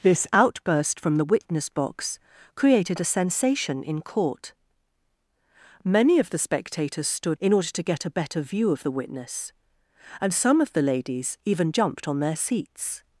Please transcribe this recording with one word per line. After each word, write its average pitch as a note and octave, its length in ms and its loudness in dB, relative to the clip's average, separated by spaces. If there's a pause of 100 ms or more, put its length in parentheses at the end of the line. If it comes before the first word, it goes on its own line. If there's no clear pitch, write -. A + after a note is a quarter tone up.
This F#3 300 4
outburst F3+ 640 2
from D#3 180 0
the D3+ 80 2
witness D#3+ 440 -2
box - 480 -6 (380)
created G#3+ 440 2
a F3 60 -2
sensation F#3 800 -2
in D#3 180 -4
court. - 520 -4 (1300)
Many A3+ 340 4
of F3+ 140 0
the E3 80 -4
spectators - 680 -4
stood - 320 -2
in G3 140 2
order F3+ 160 2
to - 140 -6
get E3 220 -2
a D#3+ 60 -4
better D#3+ 300 -4
view G3 320 0
of C3+ 100 -2
the D3 100 -2
witness, C3 600 -8 (720)
and G3 100 0
some C#4+ 300 4
of C#4+ 100 -2
the E3 80 2
ladies C3 640 -2
even F3 260 2
jumped F3+ 380 0
on C#3+ 120 0
their D#3 160 0
seats. - 680 -6 (180)